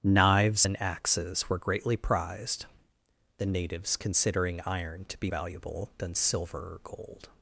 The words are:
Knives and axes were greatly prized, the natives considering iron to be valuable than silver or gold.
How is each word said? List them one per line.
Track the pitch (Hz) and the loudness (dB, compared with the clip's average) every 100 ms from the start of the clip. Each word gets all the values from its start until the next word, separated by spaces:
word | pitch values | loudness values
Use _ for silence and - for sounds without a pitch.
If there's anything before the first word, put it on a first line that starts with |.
Knives | 98 98 95 98 107 107 | 6 8 8 8 6 4
and | 98 - | 2 2
axes | 95 85 - - 87 92 - | -4 -4 -2 -2 -2 -6 -2
were | 90 | -2
greatly | - 101 120 117 | 0 -2 0 -2
prized, | - 95 85 95 117 - - - _ _ _ _ _ _ | 2 0 0 -8 -6 -8 -10 -20 _ _ _ _ _ _
the | 98 | 0
natives | 92 87 85 98 - | 0 -2 -6 -4 -4
considering | 104 95 110 95 90 85 | -2 0 2 2 0 -2
iron | 85 92 85 85 98 | -4 -4 -4 -10 -12
to | - | -6
be | 98 | -4
valuable | 82 87 85 80 78 - - | -2 -6 -8 -8 -8 -10 -8
than | 87 | -6
silver | 85 - 92 87 - 87 | -2 0 0 -4 -8 -10
or | 85 | -12
gold. | - - - - - _ | -14 -14 -14 -16 -20 _